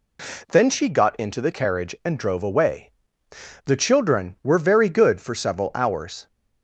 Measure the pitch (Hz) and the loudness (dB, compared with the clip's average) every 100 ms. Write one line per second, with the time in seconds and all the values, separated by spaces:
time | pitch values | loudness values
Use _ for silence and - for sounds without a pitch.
0 | _ - - - - 170 254 - 277 127 | _ -18 -14 -14 2 4 4 2 0 2
1 | 107 - 104 123 135 - 104 90 87 - | 2 0 -6 -4 -6 -2 -2 -2 -6 -8
2 | 170 143 104 92 101 107 151 73 - _ | -6 -4 -2 -2 -2 0 0 -2 -16 _
3 | _ _ _ - - - - 131 - 269 | _ _ _ -20 -20 -14 -2 -2 2 2
4 | 208 110 92 - 127 175 160 214 214 165 | 2 0 -2 -10 0 0 4 2 2 4
5 | 190 95 - 117 110 90 101 - 123 85 | 2 2 -6 -4 -4 -2 -4 -2 -2 -4
6 | 82 - - _ _ _ | -8 -16 -20 _ _ _